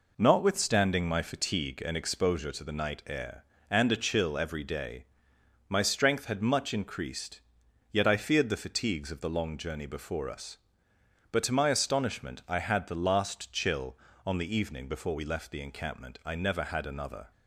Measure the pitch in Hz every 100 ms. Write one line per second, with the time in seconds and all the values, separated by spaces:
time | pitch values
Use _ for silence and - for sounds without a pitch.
0 | _ - 113 190 196 190 - 104 98 90
1 | 85 85 - - - 92 69 65 - 82
2 | - - 92 85 73 - 76 76 76 71
3 | - 71 62 - _ _ _ 101 120 107
4 | - 113 85 73 80 80 69 76 64 60
5 | - _ _ _ _ _ _ 98 101 -
6 | 139 135 - 98 110 139 - 110 92 -
7 | 73 - - - _ _ _ _ _ 104
8 | 104 104 - 151 123 101 - - 117 82
9 | 73 80 82 82 80 76 85 76 71 73
10 | - 85 67 - - - _ _ _ _
11 | _ _ _ 117 117 131 147 127 - 135
12 | 127 - 69 62 - 87 - 104 85 85
13 | 92 98 98 - - - 95 73 65 -
14 | - - - 92 85 110 101 67 67 76
15 | 92 78 76 80 - 73 71 - 80 -
16 | 64 - 82 82 98 85 78 80 73 69
17 | 71 53 - _